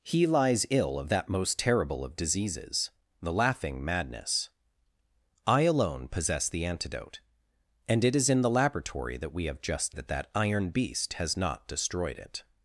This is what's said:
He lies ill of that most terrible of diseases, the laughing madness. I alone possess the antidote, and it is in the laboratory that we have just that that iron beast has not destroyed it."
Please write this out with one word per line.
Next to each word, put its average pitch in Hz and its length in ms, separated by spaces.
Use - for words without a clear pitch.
He 170 240
lies 131 420
ill 76 300
of 71 100
that 95 200
most 95 280
terrible 78 460
of 67 120
diseases, 90 760
the 85 100
laughing 87 520
madness. 73 680
I 127 140
alone 101 480
possess 80 400
the 85 160
antidote, - 560
and 113 160
it 123 120
is 135 140
in 131 120
the 123 80
laboratory 76 680
that 69 160
we 85 120
have 69 160
just - 340
that 76 160
that 71 260
iron 104 360
beast - 440
has 80 220
not 90 320
destroyed 78 500
it." - 260